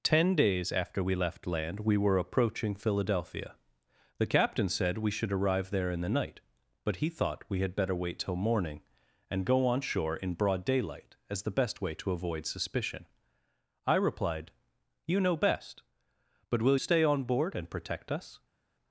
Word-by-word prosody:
Ten 170 +4 +5
days 95 - +3
after 95 +1 -1
we 95 +1 +1
left 90 -2 -2
land 85 +3 -3
we 105 -1 +3
were 100 -2 +4
approaching 110 +3 +1
Philadelphia. 100 -3 -2 0.6
The - - +2
captain - - +3
said 90 +2 0
we 110 -1 0
should 105 0 -2
arrive 95 -1 +1
there 95 -2 0
in 85 -1 -3
the 90 - -2
night, - - -1 0.4
but - - -1
he 155 - 0
thought 165 - -3
we 95 -2 -1
had 95 -1 -1
better 95 -2 +1
wait 90 -1 -3
till 90 - -2
morning, 90 -6 0 0.5
and 95 -1 -2
go 130 +3 +4
on 125 +2 +2
shore 80 -11 -1
in 90 0 -3
broad 95 0 0
daylight, 130 -2 -1
as 100 -1 -3
the 110 - -2
best 115 0 0
way 95 -5 -2
to 95 - -3
avoid 85 -3 -3
suspicion. - - -3 0.8
I - - +5
replied, 80 -1 0 0.5
"You 175 +5 +2
know 180 -3 +3
best. - - 0 0.7
But 115 -2 +1
will 135 +2 +5
stay 165 +4 +4
on 145 -3 +3
board 140 +9 0
and 85 - -5
protect - - -6
us?" - - -6
100 Hz, 180 wpm, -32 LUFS, 90-120 Hz, 0.8 s, Ten